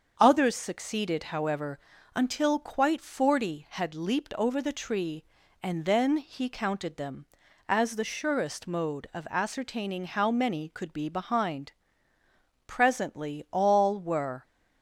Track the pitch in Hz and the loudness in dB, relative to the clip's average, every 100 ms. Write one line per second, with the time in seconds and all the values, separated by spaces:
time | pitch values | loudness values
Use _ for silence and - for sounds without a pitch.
0 | _ - 233 269 262 - - 175 - 214 | _ 6 8 8 4 2 -8 -8 -6 -4
1 | 202 160 - 160 156 147 147 139 _ - | -2 -2 -2 -2 0 -2 -4 -10 _ -20
2 | - - 254 - 302 294 - - 277 320 | -10 -2 -2 2 2 2 -2 2 2 2
3 | - - 262 285 202 151 - - 170 156 | -6 2 4 4 0 -6 -10 -4 -4 -2
4 | 175 269 - - 226 269 285 285 - 208 | -2 -2 -2 -2 0 0 -4 -6 -4 -2
5 | 170 156 _ _ _ _ 185 170 160 220 | -2 -6 _ _ _ _ -6 -2 2 4
6 | 262 302 - - 254 - 202 196 170 151 | 4 2 -2 -6 -6 -2 -4 -2 -6 -6
7 | 139 135 147 _ _ _ - 208 233 220 | -10 -10 -16 _ _ _ 0 2 2 0
8 | 214 - 302 277 151 - - 170 160 143 | -6 -2 0 0 -2 -6 -4 -2 -2 -4
9 | - 170 156 170 208 - 254 233 202 185 | -8 -10 -4 -2 -2 -6 -6 -6 -6 -6
10 | 180 208 214 240 247 156 156 - 165 151 | -6 0 2 2 0 -2 -6 -10 -8 -4
11 | 151 180 - 240 202 143 139 _ _ _ | -4 -4 -2 0 0 -4 -10 _ _ _
12 | _ _ _ _ _ _ - - 247 247 | _ _ _ _ _ _ -14 4 4 4
13 | 185 - 151 147 - 185 202 202 196 202 | -6 -4 -8 -8 -6 2 6 6 4 0
14 | 170 160 139 127 _ _ _ _ | -2 -2 -2 -6 _ _ _ _